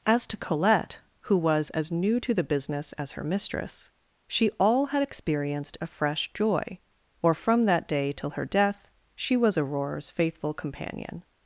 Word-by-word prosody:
As 230 +2 +4
to 220 - -4
Colette, 190 +4 +2 0.2
who 200 - +3
was 155 -3 +2
as 160 +1 -3
new 200 +8 +2
to 245 0 0
the 180 -6 +1
business 145 0 -3
as 145 -2 -7
her - - -8
mistress, 190 +7 -4 0.4
she 225 -2 +3
all 240 +8 +5
had 280 0 +1
experienced 145 - -3
a 160 - -5
fresh 150 -1 -1
joy, 210 -3 0 0.4
or 165 -1 +5
from 225 +8 +3
that 175 -5 +3
day 140 -2 0
till 145 - -6
her - - -4
death 200 0 +1 0.3
she 255 - +1
was 225 -6 +3
Aurore's 140 -1 -2
faithful 165 -3 -1
companion. 150 -2 -9
165 Hz, 170 wpm, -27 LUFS, 150-215 Hz, 0.4 s, all